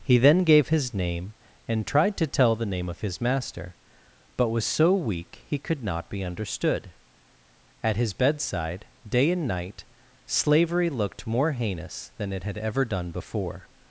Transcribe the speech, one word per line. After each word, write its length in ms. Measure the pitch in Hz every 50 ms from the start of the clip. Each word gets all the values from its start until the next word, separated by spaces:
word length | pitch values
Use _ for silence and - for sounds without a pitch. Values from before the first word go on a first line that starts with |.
| -
He 140 | - 127
then 260 | 120 117 139 160 185 185
gave 260 | 160 156 151 143 -
his 240 | 160 156 135 123 -
name, 400 | 98 90 87 87 85 90 101 - _ _ - _ _ _
and 180 | - 113 110 104
tried 320 | - - 143 170 208 190
to 100 | - 165
tell 280 | 143 - - 131 117 113
the 100 | 107 117
name 240 | 104 95 90 90 87
of 120 | 85 -
his 200 | - 101 90 -
master, 540 | 117 120 131 147 - - - - 87 87 - _ _ _ _ _ _ _ _ _ _ _ _
but 140 | - 123 113
was 160 | 113 117 -
so 300 | - - - 156 175 190
weak 480 | 196 156 117 92 85 85 _ - - -
he 140 | - 147 139
could 240 | - - 165 139 123
not 260 | 98 82 82 - -
be 140 | 98 98 95
understood. 680 | 90 90 92 110 - - - - 160 120 87 - 92 - _ _ _ _ _ _ _ _ _ _ _ _ _ _ _ _ _ -
At 140 | 110 104
his 160 | 104 120 107 98
bedside, 720 | - 127 135 156 151 - - - 87 80 82 87 98 - - _ _ _
day 220 | 107 127 123 135 160
and 180 | 180 180 160
night, 380 | 117 92 90 87 95 - - - _ _ _ _ _ _ _ _
Slavery 640 | - - - - 147 147 160 170 165 170 175 175 170
looked 380 | 143 117 104 98 - - -
more 240 | 113 113 120 143 160
heinous 640 | 143 120 120 104 95 82 80 82 - - - - _
than 160 | - 104 98 98
it 100 | 92 82
had 140 | 107 92
ever 260 | 104 107 110 107 135 135
done 280 | 110 107 90 87 87
before. 580 | 82 90 - - - 107 95 85 85 87 - - - - _ _